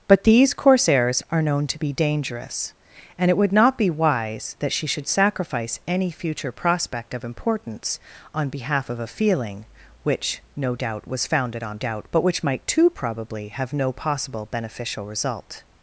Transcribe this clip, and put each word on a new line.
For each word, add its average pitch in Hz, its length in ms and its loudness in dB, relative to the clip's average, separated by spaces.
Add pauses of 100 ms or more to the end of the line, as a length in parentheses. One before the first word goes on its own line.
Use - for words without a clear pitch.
But 196 160 8
these 247 300 6
Corsairs 139 760 4
are 165 100 2
known 147 260 0
to - 120 -6
be 143 140 -2
dangerous, 147 800 -2 (440)
and 180 120 4
it 175 80 4
would 196 160 2
not 233 240 6
be 202 120 4
wise 127 680 0
that 143 140 -2
she - 140 -4
should 143 200 -4
sacrifice 180 800 0
any 180 240 0
future 156 400 -6
prospect 170 640 -4
of 123 100 -6
importance 123 760 -6 (340)
on 147 160 -2
behalf 135 400 -2
of 120 100 -4
a 117 80 -4
feeling, 117 580 -2 (380)
which, - 380 -2 (140)
no 127 200 -2
doubt, 113 320 -6
was 127 200 -4
founded 120 360 -2
on 107 160 -8
doubt, 110 340 -6
but 160 100 4
which 175 220 0
might 135 240 -2
too 339 220 4
probably 110 600 -4
have 131 240 -4
no 135 180 0
possible 127 540 -4
beneficial 113 600 -6
result. 107 580 -6 (200)